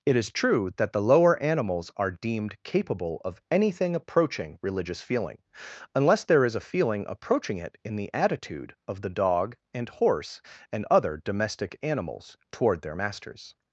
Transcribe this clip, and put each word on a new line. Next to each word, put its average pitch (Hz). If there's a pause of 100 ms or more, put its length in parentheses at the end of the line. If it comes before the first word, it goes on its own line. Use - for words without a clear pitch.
It 139
is 117
true 131
that 107
the 104
lower 165
animals 110
are 98
deemed 107
capable 95
of 92 (120)
anything 180
approaching 147
religious 92
feeling, 101 (560)
unless 151
there 147
is 117
a 107
feeling 110
approaching -
it 85
in 110
the 101
attitude 139 (140)
of 98
the 101
dog 92 (180)
and 120
horse 123 (300)
and 104
other 87
domestic 104
animals 98 (160)
toward 98
their 78
masters. - (180)